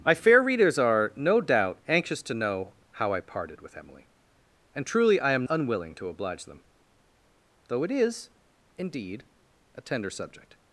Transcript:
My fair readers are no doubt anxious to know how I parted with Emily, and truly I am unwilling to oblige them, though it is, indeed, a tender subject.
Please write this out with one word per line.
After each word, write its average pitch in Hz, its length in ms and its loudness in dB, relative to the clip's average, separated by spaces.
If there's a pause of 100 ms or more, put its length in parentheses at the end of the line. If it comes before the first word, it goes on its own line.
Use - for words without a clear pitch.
My 165 120 4
fair 233 260 6
readers 226 380 2
are 110 360 2
no 180 260 2
doubt 110 360 2 (100)
anxious 165 360 -2
to - 100 -8
know 101 400 -4 (200)
how 104 200 -2
I 92 60 -2
parted 82 420 -10
with - 160 -18
Emily, 69 300 -20 (680)
and 143 100 -8
truly 220 360 2
I 135 140 0
am 127 160 0
unwilling 113 460 -2
to 92 140 -10
oblige 87 380 -8
them, 73 180 -20 (1040)
though 123 160 -2
it 190 60 -6
is, 233 380 -2 (480)
indeed, 117 460 -10 (540)
a - 40 -16
tender 107 300 -6
subject. - 480 -16 (140)